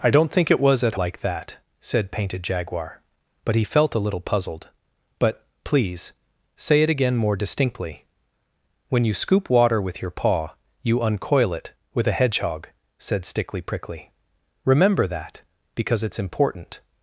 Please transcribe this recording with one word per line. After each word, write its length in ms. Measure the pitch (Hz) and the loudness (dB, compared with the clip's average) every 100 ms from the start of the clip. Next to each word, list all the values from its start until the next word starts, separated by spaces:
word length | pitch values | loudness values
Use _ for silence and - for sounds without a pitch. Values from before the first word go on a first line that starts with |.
'I 60 | 123 | 4
don't 220 | 135 196 | 4 4
think 180 | 190 165 | 0 2
it 100 | 143 | 4
was 240 | 135 131 | 4 4
at 140 | 120 | 0
like 260 | 98 90 - | 0 -4 -4
that,' 380 | 98 85 - - _ _ | -6 -6 -10 -18 _ _
said 320 | - 120 95 | -2 -2 -2
Painted 320 | - 98 95 | -4 -4 -6
Jaguar, 580 | - 90 87 87 80 - _ _ _ _ | -4 -4 -4 -8 -8 -14 _ _ _ _
but 100 | - | -2
he 100 | 113 | 0
felt 300 | 107 151 151 | 2 2 2
a 60 | 113 | 0
little 200 | 101 92 | -2 -4
puzzled; 500 | - 104 92 80 - _ _ _ _ _ | -2 -2 -2 -8 -14 _ _ _ _ _
'but, 260 | 113 - _ _ | 0 0 _ _
please, 480 | - 147 98 90 - _ _ _ _ _ | 0 0 0 -4 -10 _ _ _ _ _
say 260 | - 151 | 2 2
it 60 | 156 | 4
again 280 | 147 127 123 | 2 0 2
more 200 | 107 98 | 0 0
distinctly.' 720 | 101 - 131 - 85 73 _ _ _ _ _ _ _ _ _ | -2 0 -2 -2 -10 -10 _ _ _ _ _ _ _ _ _
'When 160 | 123 | 2
you 80 | 117 | 2
scoop 380 | 101 - 196 - | 0 2 2 4
water 300 | 123 120 113 | 4 4 2
with 200 | 95 - | -2 -4
your 100 | 92 | -8
paw 440 | - 113 90 78 - _ _ | -2 0 0 -4 -12 _ _
you 180 | 117 120 | -2 0
uncoil 520 | 113 107 - 139 107 | 0 -2 0 2 2
it 200 | 82 - _ _ | -2 -8 _ _
with 140 | 123 113 | -2 0
a 120 | 92 | 2
Hedgehog,' 500 | 127 - 95 80 - _ _ _ | 0 0 -4 -6 -12 _ _ _
said 280 | - 101 | -4 -4
Stickly 360 | - - 95 95 | -2 -4 -4 -8
Prickly. 500 | - 98 - 82 - _ _ _ _ _ | -6 -8 -8 -12 -14 _ _ _ _ _
'Remember 420 | 135 135 196 175 95 | 2 4 4 2 0
that, 360 | 85 78 - _ _ _ | -2 -8 -18 _ _ _
because 280 | - 110 113 | -6 -2 0
it's 160 | 107 - | 0 -4
important. 640 | 98 - 139 - - - _ _ | -6 0 0 0 -14 -18 _ _